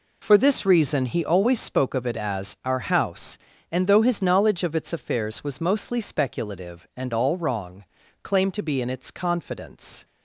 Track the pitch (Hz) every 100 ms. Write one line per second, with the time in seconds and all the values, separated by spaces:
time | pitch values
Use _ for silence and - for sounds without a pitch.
0 | _ _ - 208 269 - 196 175 147 139
1 | 123 170 - 180 208 254 - 170 135 135
2 | 123 110 104 98 98 - 127 131 107 180
3 | 104 87 - - _ _ _ 175 185 208
4 | 226 220 180 185 214 185 170 156 - 160
5 | - 123 107 - 143 - 165 208 - 240
6 | - - 139 - 104 92 87 87 - -
7 | 131 117 131 180 165 113 90 92 - _
8 | _ _ - 196 196 196 156 139 120 127
9 | - - 175 175 - 110 80 - - -
10 | - _